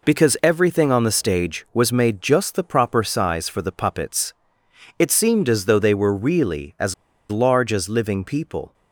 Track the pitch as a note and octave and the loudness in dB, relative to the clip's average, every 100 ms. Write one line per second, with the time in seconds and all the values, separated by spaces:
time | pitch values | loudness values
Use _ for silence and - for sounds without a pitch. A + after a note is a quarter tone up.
0 | - D3 D3+ - D#3+ E3 F3+ E3 D3 B2 | 0 2 2 4 0 2 0 2 2 2
1 | A2+ - A2+ F#2 F2 - - A2+ A#2+ B2 | 2 0 0 -2 -2 -6 -6 0 0 2
2 | A#2+ G2+ B2 D#3 - - F3+ C#3+ B2 A#2+ | 0 0 0 0 0 -6 -2 0 0 0
3 | G#2+ A#2+ F#2 E2 - - F2+ - G2+ - | -2 -2 -2 -2 -6 -6 -6 -4 -4 -4
4 | D#2 - - _ _ _ _ _ - _ | -6 -6 -8 _ _ _ _ _ -20 _
5 | E3+ - A3+ A3+ C#3 A2 F#2+ G#2+ G#2 G2+ | 0 2 2 2 2 0 2 2 4 2
6 | G2+ G2+ A#2+ F3 A2 D2+ C#2+ _ G2 F#2 | 2 0 0 0 0 -4 -10 _ -6 -6
7 | _ _ - G#2+ B2+ B2+ A#2 G#2+ F2+ A2+ | _ _ -8 0 2 2 0 -4 -2 -4
8 | G#2+ G2 F#2 C#3+ - D#2+ - _ _ | -2 -4 -4 -8 -6 -10 -10 _ _